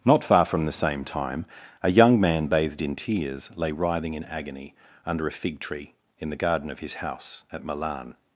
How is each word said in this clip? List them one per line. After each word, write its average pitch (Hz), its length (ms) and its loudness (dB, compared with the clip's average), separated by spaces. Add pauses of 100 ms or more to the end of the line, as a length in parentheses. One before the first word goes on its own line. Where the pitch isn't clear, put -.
Not 143 200 6
far 90 220 6
from 82 200 0
the 76 60 -2
same 73 320 -2
time, 69 420 -6 (380)
a 95 80 2
young 117 280 8
man 82 280 4
bathed 76 340 0
in 71 140 -2
tears 69 600 -6
lay 82 160 -4
writhing 82 440 -2
in 76 80 -10
agony 71 500 -12 (320)
under 80 220 -4
a 73 100 -6
fig - 220 -6
tree 73 340 -12 (240)
in 80 140 -6
the 71 100 -8
garden 80 300 -2
of 67 80 -12
his 76 160 -10
house - 560 -10
at 76 120 -14
Milan. 73 520 -8 (200)